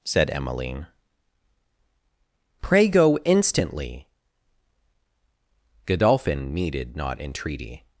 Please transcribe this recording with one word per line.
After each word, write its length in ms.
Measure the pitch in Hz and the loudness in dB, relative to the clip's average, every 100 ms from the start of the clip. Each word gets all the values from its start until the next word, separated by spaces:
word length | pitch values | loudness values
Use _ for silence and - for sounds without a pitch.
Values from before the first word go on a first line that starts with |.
said 260 | - - 71 | 0 0 0
Emmeline. 580 | 69 65 64 64 65 80 _ _ _ _ _ _ _ _ _ _ _ _ _ _ _ _ _ | -2 -6 -6 -6 -8 -12 _ _ _ _ _ _ _ _ _ _ _ _ _ _ _ _ _
'Pray 260 | - 190 208 | 2 4 6
go 300 | 185 156 151 | 6 6 4
instantly!' 840 | - 190 202 - 82 76 65 64 - _ _ _ _ _ _ _ _ _ _ _ _ _ _ _ _ _ | 2 2 2 -2 -4 -6 -8 -10 -18 _ _ _ _ _ _ _ _ _ _ _ _ _ _ _ _ _
Godolphin 680 | - 90 107 135 - 71 67 | -4 2 4 4 0 -4 -4
needed 420 | 82 85 69 60 | -4 -2 -4 -8
not 240 | 76 69 64 | -8 -8 -6
entreaty. 640 | 71 67 80 69 57 60 _ _ | -10 -8 -8 -8 -10 -16 _ _